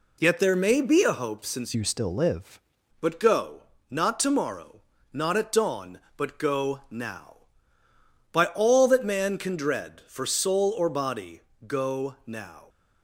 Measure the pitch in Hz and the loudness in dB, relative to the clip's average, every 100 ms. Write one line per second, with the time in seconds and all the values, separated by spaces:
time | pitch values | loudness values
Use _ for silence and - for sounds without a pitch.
0 | _ _ 165 170 190 185 190 269 269 320 | _ _ 2 4 2 2 2 2 4 4
1 | 254 127 120 107 - 131 120 117 104 - | 4 0 -6 -6 -8 -8 -4 -4 -4 -2
2 | 101 95 170 87 - - _ _ _ _ | -4 0 -2 -2 -10 -20 _ _ _ _
3 | 165 - 226 165 82 73 _ _ _ 139 | -6 2 2 2 0 -14 _ _ _ -2
4 | 190 226 277 277 143 92 80 - _ _ | -2 0 0 0 -2 -8 -14 -20 _ _
5 | _ 135 160 196 214 220 208 113 90 92 | _ -4 0 0 2 0 0 -4 -10 -18
6 | _ - 113 - 147 139 139 139 - 113 | _ -8 -8 -2 -2 0 -2 -6 -10 -10
7 | 117 90 71 - _ _ _ _ _ _ | -10 -10 -18 -20 _ _ _ _ _ _
8 | _ _ _ 160 170 - 220 254 262 254 | _ _ _ 0 0 2 4 6 6 4
9 | 208 196 196 190 185 180 143 123 82 80 | 2 -2 -2 -2 -4 -4 -2 -2 -6 -18
10 | - - 131 - 190 190 196 208 165 143 | -16 -8 -4 -2 0 2 0 0 -2 0
11 | 135 117 90 82 _ _ 107 139 135 135 | -2 -4 -10 -18 _ _ -6 -4 -2 -4
12 | 135 127 - 110 95 78 - _ _ _ | -6 -10 -14 -12 -14 -20 -20 _ _ _